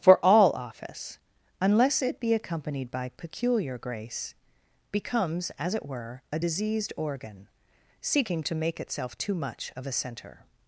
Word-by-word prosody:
For 185 -1 +11
all 200 0 +10
office, 120 -3 -9 0.4
unless 225 +10 +5
it 255 - -1
be 230 -1 +2
accompanied 150 - -3
by 125 0 -5
peculiar 190 - -1
grace, 115 -2 -6 0.6
becomes, 190 -5 -1
as 180 +5 -1
it 220 - -3
were, 125 -1 -8
a 155 - -1
diseased 205 +6 -1
organ, 110 -10 -6 0.5
seeking 205 - +2
to 165 - -1
make 160 +1 -1
itself 125 - -5
too 200 - -1
much 140 -9 -5
of 130 +1 -9
a 135 - -4
centre. 120 0 -5
160 Hz, 145 wpm, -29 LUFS, 125-205 Hz, 0.6 s, For